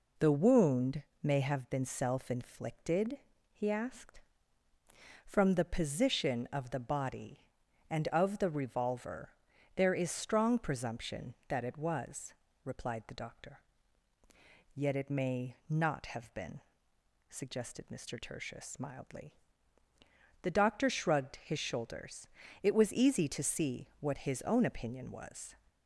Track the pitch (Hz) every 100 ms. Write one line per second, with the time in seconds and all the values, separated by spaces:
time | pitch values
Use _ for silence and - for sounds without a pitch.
0 | _ _ 156 143 208 262 165 127 127 147
1 | - _ 147 143 135 143 127 135 131 -
2 | 127 131 - 123 - - 117 - - 175
3 | 220 277 _ _ _ _ 208 208 247 -
4 | - - _ _ _ _ _ _ _ -
5 | - - - - 190 175 170 - 151 147
6 | 262 - 151 120 - 143 123 135 120 143
7 | 131 - 107 - _ _ _ _ _ 156
8 | 151 156 196 208 190 147 127 127 123 123
9 | - 85 - _ _ _ _ - 185 185
10 | 175 - - 220 226 240 - 131 120 117
11 | - 110 107 - _ 131 120 147 160 156
12 | 120 - - - _ _ 135 - 123 113
13 | - 123 113 - - 139 _ _ _ _
14 | _ _ _ - - - _ 131 143 139
15 | 135 143 131 127 127 - - 156 160 -
16 | - 120 120 - 92 - _ _ _ _
17 | _ _ _ - 135 127 117 - - 127
18 | - 117 - - - - - - 127 131
19 | - - 151 _ _ _ _ _ _ _
20 | - _ - _ - 185 208 - 269 -
21 | - 147 131 - - 151 - 127 117 -
22 | - - - - - - 190 208 214 -
23 | 262 269 147 - 143 - 151 120 - _
24 | 143 139 - 131 - 233 190 - 117 127
25 | 123 - - - - - _ _